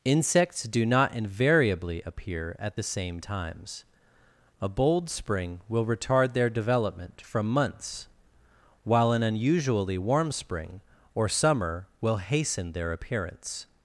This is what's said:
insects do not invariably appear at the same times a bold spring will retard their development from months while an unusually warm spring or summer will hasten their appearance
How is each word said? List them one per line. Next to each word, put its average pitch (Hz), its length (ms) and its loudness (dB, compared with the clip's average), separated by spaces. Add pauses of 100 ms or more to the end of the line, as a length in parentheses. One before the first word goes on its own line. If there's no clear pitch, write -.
insects 160 600 4
do 117 200 0
not 123 300 4
invariably 104 920 2
appear 85 500 -6
at 104 200 -6
the 107 100 -6
same 90 340 -6
times 90 680 -8 (760)
a 98 80 -2
bold 160 400 2
spring 87 600 -4
will 113 180 0
retard 127 480 2
their 123 160 2
development 107 760 -2
from 107 240 -2
months - 580 -2 (760)
while 117 280 4
an 117 120 2
unusually 110 760 2
warm 139 340 0
spring 90 520 -8 (320)
or 110 160 0
summer 95 580 0 (140)
will 110 160 0
hasten 98 560 -2
their 85 180 -4
appearance - 760 -8 (160)